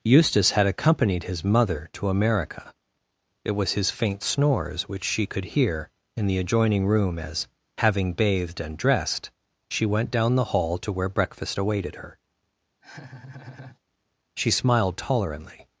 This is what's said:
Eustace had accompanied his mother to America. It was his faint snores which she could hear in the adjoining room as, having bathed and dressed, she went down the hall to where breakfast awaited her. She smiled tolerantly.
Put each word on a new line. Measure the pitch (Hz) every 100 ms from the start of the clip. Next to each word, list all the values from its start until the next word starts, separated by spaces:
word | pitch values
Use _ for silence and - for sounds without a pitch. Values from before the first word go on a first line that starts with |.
Eustace | 110 139 160 - 92
had | -
accompanied | 98 - 156 165 110 90
his | - 90
mother | 95 113 107 76 78
to | - 101
America. | 98 107 107 - - - _ _ _ _ _ _ _
It | -
was | 104 98
his | - 98
faint | - 107 98
snores | - - 147 113 78 80 -
which | 98
she | - - 101
could | 101 90
hear | 147 117 80 76 _ _ -
in |
the | 101 92
adjoining | 90 117 113 101 95
room | 107 98 82
as, | 71 - - _ _ -
having | 110 98 92
bathed | 87 107 95 87 85
and | 80 80
dressed, | 131 117 65 - - _ _ _ _
she | -
went | 110 107 120
down | 117 117
the | 127 123
hall | 98 82 87
to | -
where | 92 92
breakfast | 90 92 - - -
awaited | 98 104 87 -
her. | 85 - _ _ _ _ _ _ - - 135 131 131 135 131 - 131 - _ _ _ _ _
She | - 120
smiled | - 127 120 95 90
tolerantly. | - 127 90 73 78 - - _